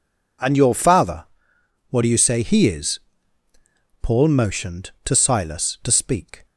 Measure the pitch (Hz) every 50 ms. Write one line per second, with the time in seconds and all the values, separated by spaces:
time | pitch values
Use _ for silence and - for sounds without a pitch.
0 | _ _ _ _ _ _ _ _ 127 135 143 139 139 123 113 - - 170 180 185
1 | 131 90 - 76 - _ _ _ _ _ _ _ _ _ _ _ _ _ - 123
2 | 120 120 117 110 - - 123 117 117 - 202 220 185 113 82 73 73 - - -
3 | _ _ _ _ _ _ _ _ _ _ _ _ _ _ _ _ _ _ _ _
4 | - - 117 117 143 160 147 131 117 98 - - - 92 87 87 101 - - _
5 | _ - 135 - - - 127 107 87 78 78 80 - - - _ - 120 - -
6 | - - 131 92 - _ - - _ _ _